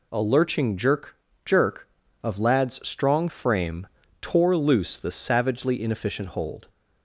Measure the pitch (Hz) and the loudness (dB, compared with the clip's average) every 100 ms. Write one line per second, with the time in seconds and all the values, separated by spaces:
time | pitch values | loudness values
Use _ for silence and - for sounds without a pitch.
0 | _ 110 107 139 165 - 123 95 123 143 | _ -2 2 4 2 0 0 0 0 0
1 | - _ _ _ - 185 107 - - _ | -4 _ _ _ 0 2 2 -2 -20 _
2 | _ _ 117 98 110 131 131 - - - | _ _ -6 0 2 2 0 -4 -10 -2
3 | 139 151 170 - 127 101 85 82 92 _ | 0 2 -2 -2 0 0 0 -6 -12 _
4 | _ _ - 170 175 175 147 120 85 - | _ _ 0 2 4 2 4 2 2 -6
5 | 82 - - 120 123 120 131 127 113 110 | -6 -6 0 2 0 -2 -2 -2 -2 -2
6 | 104 - 92 92 78 - - _ _ _ | -4 -6 -8 -6 -6 -8 -16 _ _ _